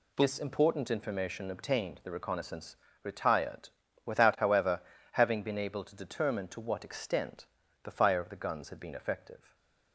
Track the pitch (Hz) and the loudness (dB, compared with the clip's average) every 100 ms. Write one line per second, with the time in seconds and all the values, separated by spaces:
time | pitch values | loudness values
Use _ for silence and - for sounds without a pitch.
0 | _ - 139 - 143 - 156 156 127 110 | _ 0 0 2 -6 4 4 4 -2 -2
1 | 110 98 92 - 95 95 - 131 92 76 | -2 -2 -4 -4 -6 -6 -2 0 -2 -8
2 | - 87 - 90 85 82 - - _ _ | -8 -8 -4 -4 -4 -10 -12 -20 _ _
3 | 101 - 131 107 67 52 - _ _ _ | -10 0 4 4 2 -8 -20 _ _ _
4 | - 110 110 - 104 101 92 87 - - | -4 6 6 6 4 4 4 -2 -6 -20
5 | _ - 117 110 101 104 101 101 92 101 | _ 2 2 2 -2 -4 -4 -6 -10 -12
6 | 92 - 151 113 92 - 113 104 - - | -12 -4 -2 -2 -6 -10 -6 -6 -6 -12
7 | - 156 76 - - _ _ _ - - | -4 -4 -4 -12 -20 _ _ _ -16 2
8 | 104 90 87 95 92 76 73 104 85 67 | 4 4 -2 -6 -6 -6 -10 -12 -10 -8
9 | - 95 - - _ _ _ _ _ | -6 -6 -8 -20 _ _ _ _ _